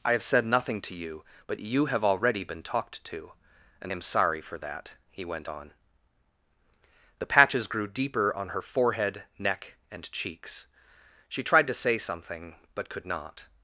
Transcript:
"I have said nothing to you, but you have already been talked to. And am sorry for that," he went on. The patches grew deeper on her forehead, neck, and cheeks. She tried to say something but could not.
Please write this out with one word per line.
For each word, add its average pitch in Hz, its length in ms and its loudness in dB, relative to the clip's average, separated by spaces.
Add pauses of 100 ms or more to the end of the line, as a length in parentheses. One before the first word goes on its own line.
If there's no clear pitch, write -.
"I 120 100 2
have 113 100 0
said 120 220 2
nothing 117 360 0
to 92 140 -10
you, 82 280 -8 (240)
but - 120 -4
you 127 280 0
have 120 160 0
already 101 400 4
been 82 200 -10
talked - 420 -6
to. 80 280 -10 (480)
And 95 120 -6
am 92 120 -6
sorry 85 400 2
for 82 180 -12
that," - 380 -10 (140)
he 92 140 -8
went 82 240 -6
on. 73 260 -10 (1500)
The - 80 -4
patches 135 420 6
grew 107 180 -2
deeper 107 480 0
on 95 160 -6
her 92 120 -4
forehead, 107 600 0 (140)
neck, 98 380 -4 (140)
and 90 220 -14
cheeks. - 540 -8 (600)
She - 160 -6
tried 156 220 8
to 131 80 -2
say 117 240 2
something 85 580 -8 (180)
but - 140 -6
could - 180 -8
not. 78 400 -8 (180)